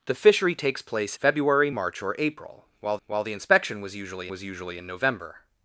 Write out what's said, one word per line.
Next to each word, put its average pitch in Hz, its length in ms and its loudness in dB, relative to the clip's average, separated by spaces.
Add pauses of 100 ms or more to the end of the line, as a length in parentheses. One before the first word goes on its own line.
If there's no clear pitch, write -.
The 131 100 -2
fishery 196 400 6
takes - 260 -2
place 107 360 -4
February, 143 580 4
March 95 320 -4
or 101 160 -2
April, 151 480 -6 (140)
while 104 260 -2
while 104 180 -2
the 107 100 -6
inspection - 480 2
was 98 140 -10
usually 92 340 -10
was 92 140 -10
usually 90 360 -8
in 87 80 -12
November. 92 580 -4 (220)